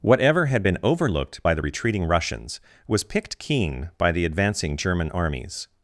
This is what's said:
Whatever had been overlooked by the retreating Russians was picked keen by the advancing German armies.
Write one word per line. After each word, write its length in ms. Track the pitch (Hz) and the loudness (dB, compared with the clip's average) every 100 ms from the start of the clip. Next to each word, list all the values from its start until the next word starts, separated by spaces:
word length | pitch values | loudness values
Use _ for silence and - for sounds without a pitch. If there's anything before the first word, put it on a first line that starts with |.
Whatever 460 | 110 127 135 160 151 | 4 6 6 4 2
had 160 | 123 | 2
been 160 | 95 87 | 2 2
overlooked 600 | 110 170 143 76 67 - | 0 2 0 0 -4 -2
by 140 | 87 | 0
the 80 | 78 | 0
retreating 420 | 76 - 117 104 | -2 -4 -2 -2
Russians 560 | 82 85 - 55 57 - _ _ - | 2 0 0 -8 -12 -16 _ _ -2
was 180 | 110 | -2
picked 340 | - 208 - - | 0 -6 -6 -14
keen 520 | - 143 82 65 80 _ | -2 0 0 -2 -10 _
by 140 | 87 | 2
the 140 | 85 | 2
advancing 500 | 85 80 101 101 82 73 | 0 0 0 0 -4 -2
German 320 | 95 87 80 | 0 0 -2
armies. 580 | 90 82 67 - - - _ | -2 -2 -2 -8 -14 -16 _